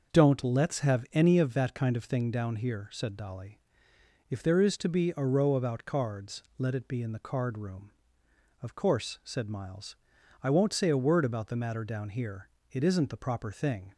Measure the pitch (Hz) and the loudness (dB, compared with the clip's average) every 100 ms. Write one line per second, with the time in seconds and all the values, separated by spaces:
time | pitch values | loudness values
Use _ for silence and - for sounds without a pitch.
0 | _ 170 143 135 127 127 160 - 139 127 | _ 8 8 6 2 2 0 0 0 0
1 | 120 156 170 175 147 135 127 - 131 117 | 0 4 6 6 4 0 -2 0 0 0
2 | - 127 120 117 117 110 123 107 98 - | -2 -2 0 -2 -4 -4 -4 -6 -10 -8
3 | 113 101 98 92 95 104 _ _ _ _ | -8 -8 -12 -12 -14 -18 _ _ _ _
4 | _ _ _ 131 160 175 202 - 180 175 | _ _ _ -2 2 4 4 2 0 0
5 | 175 156 135 139 143 135 123 117 - 147 | 0 0 2 4 4 2 0 -6 -4 -2
6 | 117 101 101 - _ - 131 131 - 123 | -2 -6 -12 -16 _ -4 -2 -2 -4 -6
7 | 117 110 - 135 123 107 101 95 101 _ | -4 -8 -6 -4 -2 -4 -10 -12 -18 _
8 | _ _ _ _ _ _ 120 - 196 123 | _ _ _ _ _ _ -12 -2 0 0
9 | - - - - 107 104 95 98 - - | -2 -14 -8 -8 -6 -8 -10 -14 -16 -20
10 | _ _ _ - 131 151 208 - 185 139 | _ _ _ -8 2 2 2 0 2 2
11 | 127 175 131 113 107 120 117 113 110 110 | 2 2 2 -4 -4 -4 -4 -4 -6 -6
12 | 104 107 113 98 - _ _ 131 165 185 | -6 -6 -6 -8 -16 _ _ 0 2 2
13 | 139 113 - 117 110 - 151 104 95 | 0 -4 -4 -4 -6 -4 -4 -4 -8